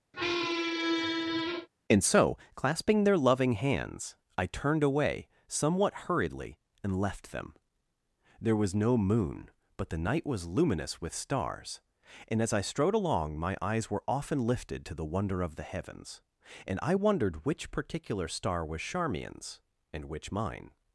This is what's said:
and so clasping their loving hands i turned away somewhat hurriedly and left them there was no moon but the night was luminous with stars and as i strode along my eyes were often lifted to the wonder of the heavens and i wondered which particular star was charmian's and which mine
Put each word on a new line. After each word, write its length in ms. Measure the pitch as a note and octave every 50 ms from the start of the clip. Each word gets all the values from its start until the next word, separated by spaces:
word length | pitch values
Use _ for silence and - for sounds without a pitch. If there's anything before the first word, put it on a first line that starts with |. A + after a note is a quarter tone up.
| _ _ - F4+ F4 F4 F4 F4 F4 E4+ E4+ E4+ E4+ E4 E4 E4 E4 E4 E4 E4 E4 E4 E4 E4 E4 E4 E4 E4 E4 E4+ - - - _ _ _ _ _
and 140 | A2 G2 -
so 320 | - - G3+ A#2 C#2 - - - - -
clasping 500 | - - C3 D#3+ - - - G#3+ G#3+ G3+
their 140 | G3+ G3+ F3
loving 360 | C3 B2 C3 B2+ C3 B2+ A#2+
hands 640 | G2 B2 C#3 B2 D2 A#1 G1+ G1+ - - - - _ _ _ _
i 100 | - F#2
turned 380 | - - - - C#3 D#3 D#3+ D3
away 440 | C#3 C3+ D3 C#3+ F#2 B1+ - - _ _ _ _ _
somewhat 460 | - - - F3+ F3 F#3 G3+ - -
hurriedly 640 | - - - F3+ D3+ F#2+ D2+ C2 C2+ B1+ A1+ - _ _ _ _ _ -
and 160 | G2+ F#2+ F#2
left 320 | G2+ G2 - - - -
them 220 | - B1 G1+ - - _ _ _ _ _ _ _ _ _ _ _ _ _ _ _ _ -
there 160 | G2 A2+ A2
was 180 | G#2 G#2+ F#2+ F2+
no 240 | G#2 G#2 A#2 B2+ A#2
moon 520 | G2 F#2 A2 A#2+ G2 D2 A1+ G1+ - - _ _ _ _ _ -
but 120 | G2 -
the 80 | F2 D#2+
night 280 | D#2+ F#2+ C3 E3 -
was 200 | - C3 F#2+ E2+
luminous 540 | E2+ F2 B2+ F3+ D3+ G2 D#2 C2+ - - -
with 140 | E2+ D#2+ -
stars 680 | - - _ C#3 B2+ E2 A1+ G1+ - - - - - _ _ _ _ _ - - - - -
and 120 | A2+ A2
as 120 | A#2 A2
i 100 | A#2 G#2
strode 320 | F#2+ - - - C#3+ F#3 G#3
along 440 | A3+ G3 E3 B2+ F2 D#2 D2+ D#2 D2+
my 180 | E2 F#2 G2 -
eyes 300 | - G2+ A2 A2+ G#2+ -
were 140 | G#2 G2 _
often 340 | - A#2+ C#3 C#3 - E3 C#3
lifted 440 | A#2 A2+ B2 A#2+ - - - C2+ -
to 80 | - D#2+
the 120 | D2 D#2+
wonder 340 | D2+ D#2+ F#2+ G#2 F#2+ G2 F2+
of 160 | F2+ E2 D2+
the 60 | D#2
heavens 580 | D#2 - - F2 - - - G1+ - - - - _ _ _ _ _ - - - -
and 120 | - F#2+ -
i 120 | - C#3
wondered 540 | F#3 G3 G3 G#3+ G#3 E3 A2+ F#2+ D#2+ - -
which 240 | C#3 D#3+ - - -
particular 560 | - E3 D#3+ - - E3 - - B2 F#2+ D#2+
star 400 | - - - - G#2 F2+ E2+ E2
was 160 | D2+ D#2+ D#2+
charmian's 760 | - - - F3+ F3 D3+ F#2+ C#2+ A#1 G1+ G1+ G1+ - - - - _ _ _ _ _ _ -
and 120 | D#2 C#2+
which 260 | C#2+ D#2 D2+ - -
mine 400 | F#2+ G2+ A2 D#2+ A#1+ G1+ G1+ - _ _ _ _